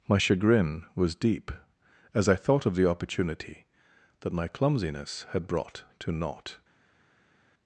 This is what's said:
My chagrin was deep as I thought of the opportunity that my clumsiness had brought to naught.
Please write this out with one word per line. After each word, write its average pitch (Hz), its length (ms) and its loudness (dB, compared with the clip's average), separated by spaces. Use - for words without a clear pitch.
My 104 100 4
chagrin 98 680 2
was 87 200 0
deep - 360 -2
as 101 140 4
I 95 60 6
thought 139 300 0
of 95 100 0
the 90 140 4
opportunity - 800 -6
that 87 120 -6
my 85 140 -2
clumsiness 87 840 -2
had 87 160 -4
brought - 360 -4
to - 120 -6
naught. 80 480 -8